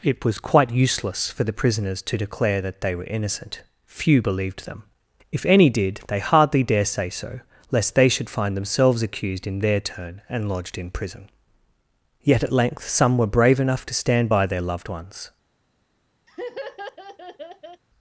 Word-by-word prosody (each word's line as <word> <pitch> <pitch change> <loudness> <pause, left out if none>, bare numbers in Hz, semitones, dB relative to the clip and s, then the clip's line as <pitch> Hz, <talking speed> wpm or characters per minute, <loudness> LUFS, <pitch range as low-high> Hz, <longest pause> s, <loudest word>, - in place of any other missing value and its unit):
It 135 -6 -1
was 110 -3 0
quite 145 -6 +4
useless 130 +1 0
for - - -3
the - - -4
prisoners 100 -6 -1
to 120 - -3
declare 105 -1 -2
that 95 0 -9
they 95 -3 -2
were 90 - -9
innocent. 105 0 -6 0.2
Few 150 -5 +2
believed 95 -3 -4
them. - - -13 0.5
If - - -5
any 185 -4 +8
did 105 -4 -3
they 100 - -3
hardly 150 +2 +4
dare 110 -5 +1
say 90 -2 -3
so, - - -9 0.3
lest - - +1
they 130 -1 +6
should 115 - -1
find 100 -2 -3
themselves 115 +4 +2
accused 95 -3 -6
in 100 -1 -6
their 105 -1 +1
turn 90 -2 -9
and 110 -4 -5
lodged 90 -1 -7
in 90 -1 -9
prison. 85 - -10 1.0
Yet 140 -5 +3
at - - -3
length 125 -2 0
some 125 0 +3
were 115 - +2
brave 120 +5 +4
enough 130 -1 -1
to - - -10
stand 120 -2 +1
by 100 -3 +3
their 90 -1 -4
loved 90 +1 -6
ones. 85 +4 -11
105 Hz, 165 wpm, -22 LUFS, 95-125 Hz, 1.0 s, any